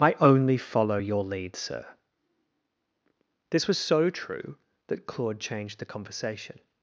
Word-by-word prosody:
"I 150 Hz, +2 st, +7 dB
only 135 Hz, -3 st, +7 dB
follow 110 Hz, -4 st, +1 dB
your 100 Hz, 0 st, -1 dB
lead, 95 Hz, -2 st, -7 dB
sir." -, -, -6 dB, 1.7 s
This 165 Hz, -, +2 dB
was 200 Hz, -4 st, +3 dB
so 160 Hz, +1 st, +4 dB
true 180 Hz, -, -8 dB, 0.3 s
that -, -, -6 dB
Claude 110 Hz, -2 st, -4 dB
changed 105 Hz, -2 st, -7 dB
the -, -, -9 dB
conversation. 105 Hz, +1 st, -9 dB
110 Hz, 130 wpm, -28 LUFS, 105-140 Hz, 1.7 s, I